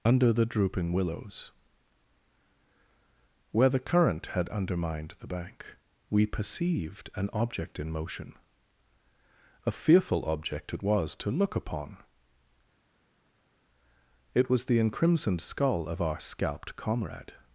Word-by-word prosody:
Under 120 0 +6
the 115 0 +3
drooping 95 -6 0
willows, 90 -2 -3 2.0
where 130 +4 +6
the 130 0 +1
current 145 - +2
had 90 -1 -2
undermined 85 -5 -3
the - - -14
bank, 90 -1 -9 0.3
we 105 0 +5
perceived 105 - -2
an 100 -2 -3
object 115 +2 -3
in 80 +2 -5
motion. 80 +1 -7 1.3
A - - +4
fearful 180 +4 +5
object 80 -1 -4
it - - -5
was 100 -6 +2
to - - -3
look 200 - +1
upon: 75 -2 -6 2.3
it 125 0 +3
was 125 0 +3
the 120 -2 +4
encrimsoned 110 - +3
skull 105 - +1
of 85 +2 -3
our 80 -2 -2
scalped - - -2
comrade! 110 -7 -4
105 Hz, 115 wpm, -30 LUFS, 85-125 Hz, 2.3 s, Under